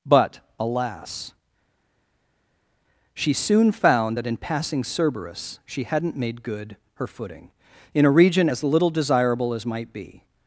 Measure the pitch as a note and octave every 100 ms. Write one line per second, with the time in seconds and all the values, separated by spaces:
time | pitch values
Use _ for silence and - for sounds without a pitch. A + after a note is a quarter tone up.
0 | C#3 C#3 G#2+ - _ _ A#2 B2 B2 F2+
1 | D#2 - - _ _ _ _ _ _ _
2 | _ _ _ _ _ _ _ _ _ _
3 | _ - D#3 C3+ - G#3 A3+ - E3+ B2
4 | A2 A2+ A#2+ A#2 - - E3 C#3 A#2+ -
5 | D#3 A#2 E2+ E2+ - - - - A#2+ D#3
6 | E3 C#3+ A#2+ A#2 A#2 G#2 G#2+ - _ _
7 | B2+ - G2+ D#2 - _ _ - - D3+
8 | C#3+ C#3+ F#3 E3+ E3 B2 C#3+ D#3+ F3 D#3+
9 | C#3+ B2+ B2 A#2+ A#2+ A2+ A#2 A2+ A2+ A2
10 | F#2+ G#2 _ _